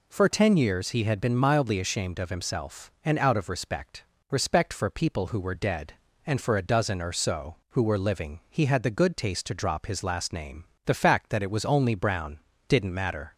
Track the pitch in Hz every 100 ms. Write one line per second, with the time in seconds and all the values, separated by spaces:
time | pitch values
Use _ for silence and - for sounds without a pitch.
0 | _ - 196 - 214 185 117 92 95 120
1 | 107 107 123 120 135 147 120 98 92 117
2 | 92 87 90 92 - 87 71 - - _
3 | 156 151 139 110 92 90 - 76 - -
4 | _ _ _ 135 - 175 170 - 101 -
5 | 160 - 90 107 90 90 104 82 73 -
6 | _ _ - 131 - 104 90 117 107 92
7 | 87 - - 82 69 - _ 135 110 104
8 | 98 98 78 80 _ - 139 135 123 104
9 | 180 - 107 87 - 90 95 78 - 98
10 | 92 87 - 87 73 73 - _ - 135
11 | 180 139 _ 110 98 107 - 143 123 107
12 | 107 92 76 73 _ _ _ 135 98 90
13 | 92 82 78